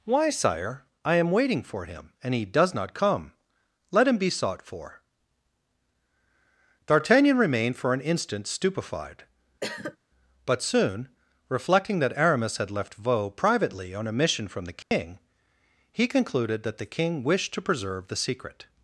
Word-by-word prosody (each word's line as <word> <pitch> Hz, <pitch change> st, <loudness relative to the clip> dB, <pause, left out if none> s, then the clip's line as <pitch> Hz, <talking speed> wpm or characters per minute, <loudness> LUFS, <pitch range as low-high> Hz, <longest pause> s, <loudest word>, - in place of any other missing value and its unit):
"Why, 280 Hz, +7 st, +2 dB
sire" 140 Hz, -, -2 dB, 0.2 s
"I 165 Hz, -, +4 dB
am 170 Hz, 0 st, +4 dB
waiting 230 Hz, +5 st, +2 dB
for -, -, -9 dB
him, -, -, -16 dB
and 125 Hz, -, -2 dB
he 120 Hz, -3 st, -1 dB
does 165 Hz, -, +3 dB
not -, -, -6 dB
come. 200 Hz, 0 st, 0 dB, 0.6 s
Let 255 Hz, -, +6 dB
him 260 Hz, -4 st, +4 dB
be 190 Hz, -3 st, 0 dB
sought -, -, -3 dB
for." -, -, -15 dB, 1.8 s
D'Artagnan 250 Hz, -, +6 dB
remained 125 Hz, -, +2 dB
for 125 Hz, -1 st, 0 dB
an 130 Hz, -, -2 dB
instant 130 Hz, -10 st, -3 dB
stupefied; 190 Hz, 0 st, -4 dB, 1.2 s
but -, -, 0 dB
soon, 120 Hz, +7 st, +1 dB, 0.4 s
reflecting 190 Hz, -, +2 dB
that 125 Hz, -3 st, 0 dB
Aramis 145 Hz, -9 st, +3 dB
had 100 Hz, -, -4 dB
left 100 Hz, -1 st, -6 dB
Vaux 105 Hz, -3 st, -1 dB
privately 95 Hz, -, 0 dB
on 105 Hz, +2 st, -6 dB
a 110 Hz, -, -5 dB
mission 140 Hz, -4 st, +1 dB
from 95 Hz, -1 st, -10 dB
the 90 Hz, -, -11 dB
king, 85 Hz, +2 st, -4 dB, 0.7 s
he 230 Hz, +3 st, +2 dB
concluded 125 Hz, -, 0 dB
that 110 Hz, -1 st, -6 dB
the 110 Hz, -, -8 dB
king 165 Hz, +2 st, -3 dB
wished 180 Hz, +5 st, +1 dB
to -, -, -4 dB
preserve 95 Hz, -1 st, -3 dB
the -, -, -8 dB
secret. -, -, -5 dB
140 Hz, 155 wpm, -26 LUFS, -, 1.8 s, Let